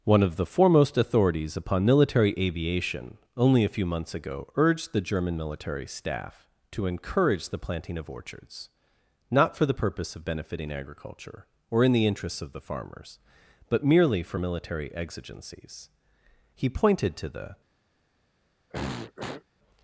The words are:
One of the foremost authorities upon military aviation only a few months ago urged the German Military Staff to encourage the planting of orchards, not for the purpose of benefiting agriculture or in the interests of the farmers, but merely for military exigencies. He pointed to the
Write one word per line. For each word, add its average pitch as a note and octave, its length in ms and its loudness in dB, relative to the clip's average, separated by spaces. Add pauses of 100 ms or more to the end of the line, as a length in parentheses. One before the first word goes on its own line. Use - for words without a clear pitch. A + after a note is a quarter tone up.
One G#2 200 8
of F2 120 0
the F2+ 120 0
foremost E3 500 6
authorities F2+ 580 2
upon F#2 300 0
military B2+ 500 4
aviation E2+ 840 -4 (180)
only B2 260 6
a G2 60 2
few G2 160 -2
months E2+ 300 -4
ago C#2+ 400 -8
urged D#3+ 380 0
the G#2+ 80 0
German F2+ 360 -2
Military D2+ 480 -8
Staff - 640 -10 (220)
to G2 160 -4
encourage F#2+ 640 -2
the F#2 100 -8
planting E2+ 400 -8
of D2+ 100 -12
orchards, - 600 -16 (600)
not C#3 260 2
for D#3 120 2
the C3 80 -2
purpose F#2 400 -4
of E2 100 -14
benefiting D#2 460 -6
agriculture - 720 -14 (240)
or A2+ 140 2
in C3 80 6
the A2+ 160 4
interests F#2+ 340 -4
of D2 100 -12
the C#2 100 -12
farmers, G#1 580 -12 (500)
but A#2 160 0
merely C#3+ 380 6
for F2+ 160 -6
military E2+ 560 -4
exigencies. - 960 -14 (640)
He C3+ 140 -4
pointed F3+ 480 0
to D2+ 120 -8
the D#2+ 260 -12 (2250)